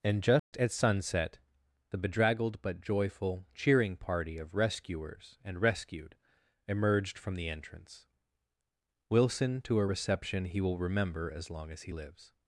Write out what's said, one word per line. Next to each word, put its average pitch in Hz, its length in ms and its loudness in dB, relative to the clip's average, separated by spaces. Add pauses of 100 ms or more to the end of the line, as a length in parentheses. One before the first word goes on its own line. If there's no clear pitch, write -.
And 104 200 2
just - 340 4
at 123 160 0
sunset 98 680 0 (520)
the 104 60 -4
bedraggled 110 640 0
but 90 200 -4
joyful, 98 640 -2 (100)
cheering 117 420 4
party 82 400 -4
of 80 180 -10
rescuers - 880 -4
and 92 180 -8
rescued 92 540 -2 (540)
emerged 101 500 2
from 98 160 -6
the 85 140 -4
entrance 80 580 -12 (1000)
Wilson 127 540 4
to 113 160 2
a 101 80 4
reception 95 600 -2
he 92 140 -2
will 92 180 0
remember 90 520 -2
as - 180 -10
long 80 220 -10
as 78 120 -12
he 92 100 -10
lives. 80 440 -12 (140)